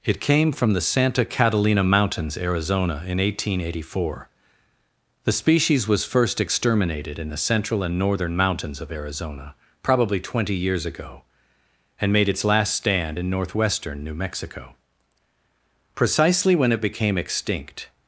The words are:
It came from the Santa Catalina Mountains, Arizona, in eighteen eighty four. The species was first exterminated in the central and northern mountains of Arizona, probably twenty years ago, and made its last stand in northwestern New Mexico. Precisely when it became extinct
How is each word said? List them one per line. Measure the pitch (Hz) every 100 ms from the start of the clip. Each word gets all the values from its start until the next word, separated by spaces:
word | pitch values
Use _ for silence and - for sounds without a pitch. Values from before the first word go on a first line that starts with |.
It | - 101
came | - 147 160
from | - 117
the | 92
Santa | - - 131 127
Catalina | 113 - 117 104 104 101
Mountains, | 92 98 101 - 78
Arizona, | 85 90 85 80 98 90 73
in | 90 92
eighteen | 98 101 110 92
eighty | 85 80 78 98
four. | 85 71 - _ _ _ _ _ _ _ _ _
The | -
species | - - 160 - 139 104
was | 101
first | - 127 117 -
exterminated | 95 - 123 110 90 76 73 76
in | 78
the | 78
central | - 110 107 107
and | 90 87
northern | 98 98 87
mountains | 87 95 85 78 73
of | 78
Arizona, | 80 73 73 80 71 71 - _ _
probably | - 127 107 98
twenty | - 120 101
years | 95 92 92 82
ago, | 78 69 67 _ _ _ _ _ _ _ _
and | 101
made | 104 98
its | 92
last | 107 107 107
stand | - 107 95 80 78
in | 90
northwestern | 95 90 107 110 - - 73
New | 76
Mexico. | 78 95 - 82 - - - _ _ _ _ _ _ _ _ _ _ _ -
Precisely | 120 - 160 180 190
when | 175 123
it | 110
became | 104 - 110 92
extinct | 82 - - 85 71 - - _